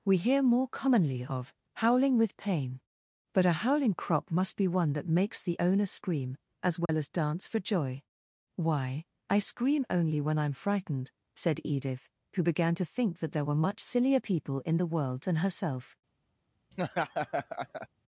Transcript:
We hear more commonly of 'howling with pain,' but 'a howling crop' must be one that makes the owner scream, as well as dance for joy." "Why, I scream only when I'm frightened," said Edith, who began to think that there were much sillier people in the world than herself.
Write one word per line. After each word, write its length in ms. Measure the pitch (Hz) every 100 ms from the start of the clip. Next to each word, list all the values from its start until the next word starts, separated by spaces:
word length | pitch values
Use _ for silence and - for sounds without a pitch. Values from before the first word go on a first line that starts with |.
We 140 | - 185
hear 240 | 190 277
more 260 | 269 240 262
commonly 560 | - 269 240 151 131 123
of 260 | 131 127 _ _
'howling 420 | - 226 247 277 247
with 180 | 220
pain,' 440 | - 208 170 131 127 _ _ _ _ _
but 120 | 196
'a 160 | 180 160
howling 320 | 220 294 269
crop' 380 | 185 - 156 -
must 260 | 170 185 -
be 100 | 190
one 260 | 180 160
that 140 | 143 -
makes 320 | 165 202 -
the 200 | - 165
owner 260 | 175 196
scream, 520 | 202 - - 156 127 131 _ _
as 160 | 185 165
well 180 | 165 156
as 120 | 147
dance 400 | 175 151 165 -
for 100 | 220
joy." 440 | - 190 135 131 _ _ _ _ _
"Why, 480 | - 160 147 127 135 - _ -
I 100 | 202
scream 460 | - - 254 294 254
only 320 | 180 160 147
when 180 | 147 156
I'm 140 | 147
frightened," 580 | 139 202 202 190 135 131 _ _
said 240 | - 170 143
Edith, 440 | - 139 135 127 - _ _
who 80 | -
began 320 | 165 160 165
to 100 | 170
think 340 | 180 - 233 160
that 140 | 156
there 120 | 156
were 220 | 143 147 175
much 160 | 208
sillier 400 | - 247 254 269
people 400 | - 175 - 139
in 180 | - 165
the 120 | 175
world 300 | 165 135 127
than 160 | - 160
herself. 600 | 190 - 170 131 - - _ _ _ _ _ _ _ - 160 - 156 165 147 143 - - - - - _ _